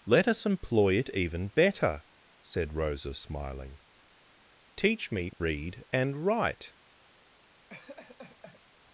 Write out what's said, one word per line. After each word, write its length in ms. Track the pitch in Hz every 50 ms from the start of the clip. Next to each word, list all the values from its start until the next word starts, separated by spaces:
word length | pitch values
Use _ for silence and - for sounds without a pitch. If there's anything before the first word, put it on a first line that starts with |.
| _
"Let 200 | 98 117 170 190
us 200 | 240 220 - -
employ 480 | 208 196 - - - 120 107 101 98 92
it 160 | 104 123 -
even 380 | - 98 90 82 82 85 92 101
better," 560 | - 151 170 208 190 - - 104 78 73 - - - _ _ _ - _
said 340 | - - - 92 82 73 76
Rosa, 400 | 78 78 76 73 69 - 69 69
smiling. 640 | - - - 78 71 71 67 67 67 67 67 67 - - _ - - - _ - - - - - - - - - - _ - _
"Teach 360 | - - 208 226 220 - -
me 180 | 117 95 87 90
read 540 | - - 85 80 78 71 73 87 92 120 - _
and 340 | - 131 131 139 139 147 160
write. 480 | 196 220 233 175 82 - - - - - - - - - - - - - - - _ - - _ _ - - _ _ 196 - - - - - - - 247 _ 247 - - _ - - - - - - _ _ - -